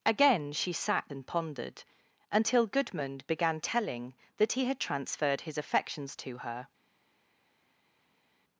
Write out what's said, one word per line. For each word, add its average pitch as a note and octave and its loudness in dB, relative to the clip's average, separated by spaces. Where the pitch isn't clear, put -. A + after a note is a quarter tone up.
Again G#3 4
she E3 -2
sat - -2
and C#3 -6
pondered D3+ -4
until A3 4
Gudmund C#3+ -2
began D#3+ 2
telling C3 -2
that A3 4
he B3+ 0
had C4+ -2
transferred C#3+ -2
his D3+ -6
affections - -2
to B2 -8
her. B2 -8